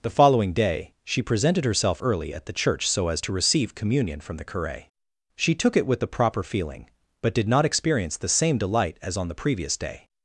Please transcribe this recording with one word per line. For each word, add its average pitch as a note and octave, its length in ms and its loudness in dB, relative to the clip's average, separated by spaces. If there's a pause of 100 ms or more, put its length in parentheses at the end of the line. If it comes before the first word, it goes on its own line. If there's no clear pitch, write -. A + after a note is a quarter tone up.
The A#2 60 -4
following B2 440 6
day, F#2 400 0 (100)
she - 180 -2
presented C3+ 420 0
herself G#2 380 0
early D#2+ 320 -2
at D2+ 120 -12
the - 80 -10
church - 340 0
so F2 220 0
as D#2+ 100 -2
to - 140 -6
receive G2+ 420 0
communion G#2 460 -2
from - 180 -10
the - 80 -12
curé. D#2 440 -6 (460)
She D#3+ 200 2
took A#3 200 2
it D3 120 4
with B2 140 2
the A2 80 -2
proper A2+ 360 0
feeling, D#2+ 460 -6 (320)
but A2+ 120 0
did G#2 140 2
not C3+ 160 4
experience D3 540 -2
the - 100 -6
same D#3 300 2
delight G2+ 440 0
as F2+ 140 -6
on F2+ 140 -2
the F2 120 -10
previous G2 360 -2
day. - 320 -10 (140)